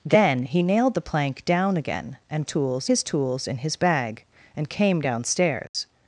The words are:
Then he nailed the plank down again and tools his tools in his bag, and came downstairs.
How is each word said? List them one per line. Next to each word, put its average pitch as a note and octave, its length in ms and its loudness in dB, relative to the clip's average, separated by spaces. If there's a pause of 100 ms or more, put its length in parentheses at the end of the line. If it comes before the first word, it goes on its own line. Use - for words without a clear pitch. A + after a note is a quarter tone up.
Then D3+ 380 4
he C#3 200 0
nailed A3+ 320 2
the E3+ 60 0
plank C#3+ 440 -4
down F3+ 320 2
again C3 400 -6 (120)
and D3+ 180 -4
tools C3 440 -2
his B3+ 180 2
tools C3 440 -2
in B2+ 120 -4
his D#3 180 -4
bag, C3 480 0 (300)
and D3 140 -4
came F#3+ 300 2
downstairs. C3 880 -2 (200)